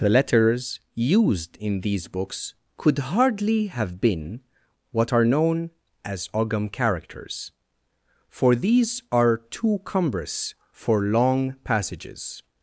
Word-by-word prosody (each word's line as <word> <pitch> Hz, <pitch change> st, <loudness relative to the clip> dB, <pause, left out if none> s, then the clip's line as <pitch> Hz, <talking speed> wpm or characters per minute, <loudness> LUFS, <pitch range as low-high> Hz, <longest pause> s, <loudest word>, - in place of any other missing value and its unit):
The 105 Hz, -, +4 dB
letters 120 Hz, 0 st, +3 dB, 0.2 s
used 120 Hz, -, +2 dB
in 105 Hz, -3 st, -3 dB
these 100 Hz, -3 st, -2 dB
books 95 Hz, +1 st, -6 dB, 0.2 s
could 150 Hz, -2 st, +2 dB, 0.2 s
hardly 220 Hz, -2 st, +2 dB
have 105 Hz, -, -5 dB
been 100 Hz, -, -1 dB, 0.5 s
what 115 Hz, 0 st, 0 dB
are 120 Hz, -1 st, +5 dB
known 165 Hz, +6 st, +2 dB, 0.4 s
as 95 Hz, -2 st, -5 dB
Ogham 110 Hz, -1 st, -1 dB
characters, 105 Hz, -5 st, -4 dB, 0.8 s
for 125 Hz, -1 st, +4 dB
these 240 Hz, -, +2 dB
are 120 Hz, -1 st, +4 dB
too 215 Hz, -4 st, 0 dB
cumbrous 145 Hz, -, -2 dB, 0.2 s
for 110 Hz, -3 st, 0 dB
long 130 Hz, +5 st, +2 dB
passages. 110 Hz, -6 st, -4 dB
120 Hz, 115 wpm, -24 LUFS, 105-165 Hz, 0.8 s, are